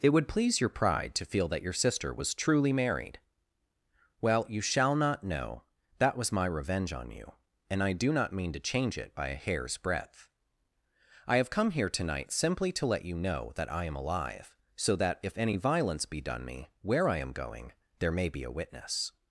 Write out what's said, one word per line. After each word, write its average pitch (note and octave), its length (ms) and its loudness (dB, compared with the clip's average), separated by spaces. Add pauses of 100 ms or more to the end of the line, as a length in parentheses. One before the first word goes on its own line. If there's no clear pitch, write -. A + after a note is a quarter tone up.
It C#3 80 8
would D3+ 180 6
please A#3 320 2
your A2+ 100 4
pride - 460 0
to - 100 -2
feel F#2 240 2
that D#2+ 120 -2
your F2+ 120 -2
sister - 380 0
was - 220 -4
truly C#3+ 400 4
married! A#2+ 460 -2 (1000)
Well, A2+ 300 2
you G#2+ 100 -4
shall C3+ 360 2
not D3 280 2
know. B1+ 400 -4 (360)
That C3 180 4
was A#2+ 140 -2
my F#2 160 2
revenge F2 440 -2
on A#1+ 200 -10
you, A1+ 220 -16 (360)
and G2 140 0
I G2 100 2
do A#2 180 2
not C3+ 220 0
mean F#2 200 -2
to C#2+ 60 -6
change B2 380 -2
it - 160 -10
by C#2+ 140 -4
a C2+ 80 -4
hair's C#2 420 -2
breadth. - 520 -4 (1000)
I B2 100 4
have B2+ 140 2
come G#3+ 200 2
here B2+ 180 0
tonight D2 420 -2
simply F#3 420 0
to - 140 -2
let G#2 180 0
you F2 100 -4
know D#2+ 400 -2
that - 160 -4
I F2 140 -4
am D#2 100 -4
alive, C#2 600 -6 (200)
so - 200 2
that F2+ 260 0
if - 160 -4
any A2+ 200 0
violence A2 480 0
be D#2 140 -8
done B1+ 260 -6
me B1+ 240 -12 (120)
where C#3+ 260 2
I G2 100 2
am C2 140 -4
going - 420 -10 (260)
there E2+ 120 2
may F2 180 0
be C#2 120 -6
a A#1+ 80 -8
witness." - 640 -6 (200)